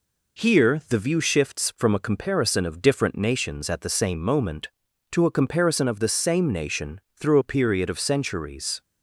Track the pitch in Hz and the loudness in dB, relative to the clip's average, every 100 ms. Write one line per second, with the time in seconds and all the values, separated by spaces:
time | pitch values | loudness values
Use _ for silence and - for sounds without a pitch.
0 | _ _ _ - 226 196 117 151 - 113 | _ _ _ -2 4 6 6 2 0 -2
1 | 110 165 - 147 139 - - _ 117 101 | 0 -2 2 2 0 -2 -6 _ 0 0
2 | - 101 - 190 113 104 87 82 135 131 | -2 -4 -2 -2 0 0 -2 2 2 4
3 | 104 - 107 127 - 73 73 85 90 - | -2 0 -2 -2 -4 -6 -6 -6 -4 -2
4 | 101 85 90 147 101 78 - _ _ _ | -2 -2 -2 -2 -2 -6 -12 _ _ _
5 | _ - 170 - 131 165 175 - 131 104 | _ 0 2 2 0 2 0 2 -2 0
6 | 110 - 175 170 170 87 76 - 76 87 | -2 0 0 0 0 -2 -4 -6 -8 -12
7 | _ _ 143 147 - 139 120 95 90 87 | _ _ 2 2 2 0 2 2 0 -2
8 | - 143 131 92 76 69 - - _ _ | -2 -2 -2 -6 -8 -10 -8 -8 _ _